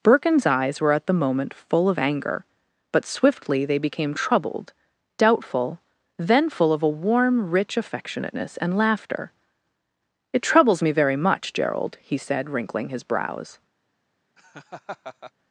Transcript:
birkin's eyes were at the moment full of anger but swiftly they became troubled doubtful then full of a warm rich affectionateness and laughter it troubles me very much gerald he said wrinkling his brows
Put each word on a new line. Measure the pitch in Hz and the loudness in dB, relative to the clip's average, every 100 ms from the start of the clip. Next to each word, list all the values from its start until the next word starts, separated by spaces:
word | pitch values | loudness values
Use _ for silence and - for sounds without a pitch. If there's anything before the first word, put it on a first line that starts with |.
birkin's | 220 277 330 320 160 | 6 6 6 2 2
eyes | 131 131 143 | 2 0 0
were | 151 | 2
at | 151 | 2
the | - 185 | 2 0
moment | 135 131 135 | 0 -2 -4
full | - _ 165 190 | -10 _ 2 2
of | 165 | 0
anger | 139 147 - - - _ _ _ _ | -2 -2 -4 -8 -10 _ _ _ _
but | 160 | -2
swiftly | - - 277 - - 135 | -2 2 2 2 -4 -2
they | 139 147 | 0 -2
became | 147 - 147 | -2 -4 -4
troubled | 147 - 220 - - - _ _ _ _ - | -4 0 0 0 -8 -12 _ _ _ _ 2
doubtful | 220 233 - 127 123 170 _ _ _ - | 4 4 0 -4 -4 -8 _ _ _ -8
then | 170 247 320 | 2 2 2
full | - 160 | 0 2
of | 156 | 2
a | 156 | 0
warm | 151 185 240 254 247 180 | 0 0 2 2 0 0
rich | 180 202 | -2 0
affectionateness | - - - - - - - - - | -4 -6 -10 -8 -8 -8 -8 -10 -6
and | 175 | -2
laughter | 190 220 220 - - - _ _ _ _ _ _ _ _ _ _ | 0 0 -2 -4 -8 -8 _ _ _ _ _ _ _ _ _ _
it | 254 | -4
troubles | - 320 262 175 | 4 4 4 2
me | 160 | 2
very | 151 139 135 | 2 2 2
much | 180 - - | 0 -2 -4
gerald | - 62 - - - | -4 -4 -4 -6 -10
he | _ 139 | _ -6
said | - 135 143 | -4 -6 -4
wrinkling | 135 104 107 139 | -6 -4 -6 -6
his | 127 | -10
brows | - 110 - 55 - - _ _ _ _ _ _ _ _ _ 147 _ 170 - 147 139 - 127 _ _ | -4 -4 -4 -8 -12 -18 _ _ _ _ _ _ _ _ _ -20 _ -18 -14 -14 -14 -18 -20 _ _